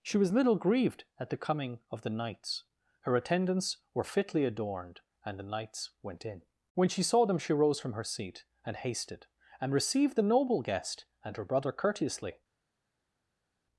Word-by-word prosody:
She - - +1
was 200 -2 +4
little 245 -2 +6
grieved 200 +9 +2
at - - -8
the - - -2
coming 135 -6 -3
of 115 0 -9
the 120 - -4
knights. 110 -2 -4 0.4
Her 125 - +2
attendants 185 +7 +1 0.2
were - - 0
fitly 195 -7 +1
adorned, 100 -7 -4 0.2
and 105 -2 -7
the 100 - -10
knights 110 +2 -6
went 95 -5 -11
in. 105 -6 -9 0.3
When 185 0 +5
she 190 +1 -1
saw 235 +7 +6
them, 195 -4 +2
she 160 - -1
rose 150 -1 +4
from 130 - -5
her 115 +1 -6
seat, 105 -6 -6 0.2
and - - -6
hasted, - - -5 0.3
and 130 +1 -1
received 275 - +3
the 225 - +4
noble 240 +2 +4
guest - - -3 0.2
and - - -9
her - - -6
brother 135 0 0
courteously. 205 +2 -2
145 Hz, 175 wpm, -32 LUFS, -, 0.4 s, little